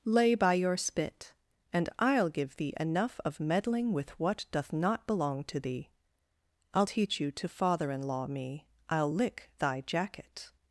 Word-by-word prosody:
Lay 235 +1 +6
by 190 -6 +5
your 180 0 +2
spit, - - -3 0.4
and 170 -2 +2
I'll 235 -5 +5
give 140 -3 -4
thee 150 -4 -3
enough 175 +10 0
of 155 0 -4
meddling 215 +9 +1
with 140 -4 -4
what 185 +5 0
doth 145 -1 -3
not 185 +8 +1
belong 145 -10 0
to 145 - -5
thee. 130 -2 -6 0.8
I'll 200 +1 +5
teach 205 -1 0
you 145 -2 -2
to 180 - -5
father 175 -5 +1
in 135 0 -4
law 130 -1 -3
me. 140 +2 -7 0.2
I'll 155 -2 +2
lick 235 +10 -1
thy 135 -3 0
jacket." 170 +8 -5
165 Hz, 170 wpm, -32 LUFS, 145-200 Hz, 0.8 s, Lay